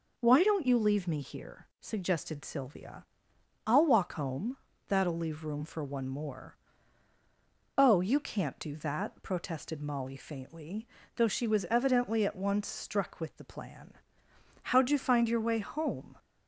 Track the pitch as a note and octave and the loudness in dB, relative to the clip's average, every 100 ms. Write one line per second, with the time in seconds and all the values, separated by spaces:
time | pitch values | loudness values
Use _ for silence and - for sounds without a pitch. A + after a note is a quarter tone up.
0 | _ _ A#3 C4+ G#4 G4+ B3+ A#3+ G#3+ G#3 | _ _ 6 6 6 2 2 2 4 2
1 | F3 D3+ C3+ C3 A2+ A#2 - _ - G#3 | 0 -4 -4 -10 -12 -16 -20 _ -8 -6
2 | F3+ E3+ - C#3+ - D3+ C3+ - - - | 0 -2 -2 -10 -8 -8 -8 -12 -14 -16
3 | - _ _ _ _ _ - B3 E4 A3+ | -18 _ _ _ _ _ 4 4 6 4
4 | F3 - C3+ C3 G#3+ C4+ _ _ _ G3 | 4 -4 -2 -2 -4 -6 _ _ _ 2
5 | F3+ E3 E3 D3+ D#3 D3 D3+ - C#3+ C#3 | 2 0 -2 -4 -4 -4 -6 -6 -6 -4
6 | C3 C3+ D3+ - - - _ _ _ _ | -4 -4 -6 -8 -14 -18 _ _ _ _
7 | _ _ _ _ _ _ _ - C4+ F#3 | _ _ _ _ _ _ _ 4 6 6
8 | F#3 C#4+ - G#3+ D3+ - D#3 D3 D3+ D3+ | 4 0 0 -2 -2 -4 -10 -6 -4 -2
9 | A3+ - - F#3 - D#3 - D3 D3 C#3+ | -4 -8 -6 -4 -4 -8 -6 -6 -4 -4
10 | C3 C3+ - C3+ B2+ E3 D3+ G#3 - - | -6 -10 -10 -10 -10 -12 -8 -8 -8 -20
11 | - - A#3 - A#3 G#3+ G3 A#3+ C4+ B3 | -16 0 0 2 0 0 2 2 4 2
12 | A#3+ A3+ G3+ - G3 G3+ - - - G#3 | 2 0 0 0 0 0 -2 -10 -2 -2
13 | - - D#3+ _ - - A#2+ C3+ C#3+ - | -2 -6 -10 _ -14 -12 -12 -16 -20 -20
14 | _ _ _ - - - - B3+ B3+ C#4+ | _ _ _ -20 -20 -16 2 4 4 0
15 | - A#3+ A3+ A#3 A3+ A3+ G3 - D#4+ D3+ | 4 4 4 0 0 -2 -2 -2 -2 -2
16 | - - _ _ | -8 -20 _ _